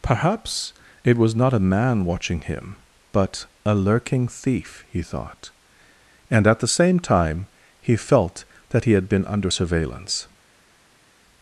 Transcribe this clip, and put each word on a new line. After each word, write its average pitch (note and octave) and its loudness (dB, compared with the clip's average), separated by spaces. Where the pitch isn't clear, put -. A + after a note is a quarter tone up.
Perhaps - -2
it A#2+ 4
was A2 2
not B2 2
a A2 2
man G2 2
watching E2+ -4
him, - -10
but - -2
a G#2 2
lurking A#2 0
thief, - -6
he F2 -4
thought, - -10
and G#2+ 2
at A2 4
the A#2+ -2
same F3+ 4
time F2 0
he - 0
felt G#2 0
that A#2+ 0
he A2+ 2
had G2 2
been F#2+ 2
under G2 -2
surveillance. E2 -4